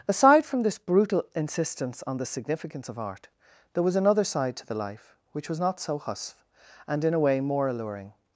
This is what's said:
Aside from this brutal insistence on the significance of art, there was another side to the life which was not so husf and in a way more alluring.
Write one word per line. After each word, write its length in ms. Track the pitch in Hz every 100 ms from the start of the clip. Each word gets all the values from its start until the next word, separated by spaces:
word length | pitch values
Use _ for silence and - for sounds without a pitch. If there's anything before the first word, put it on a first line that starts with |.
| -
Aside 380 | 196 269 302
from 180 | - 254
this 160 | 214 -
brutal 460 | - 185 208 180 -
insistence 680 | 160 151 - 160 - 127 120 -
on 100 | 131
the 80 |
significance 640 | 127 135 123 156 151 139 123
of 80 | 113
art, 300 | 107 95 - _ _ _ _
there 100 | -
was 120 | 180
another 280 | 185 196 214
side 320 | 196 156 131 123
to 80 |
the 100 | -
life 400 | 110 101 107 - _ _
which 160 | 147 147
was 120 | 160
not 200 | 180 185
so 200 | - 147
husf 340 | - 101 - - _ _ - - -
and 180 | 147
in 80 | 160
a 60 | 165
way 200 | 147 135
more 280 | 139 139 135
alluring. 460 | 120 110 101 98 _ _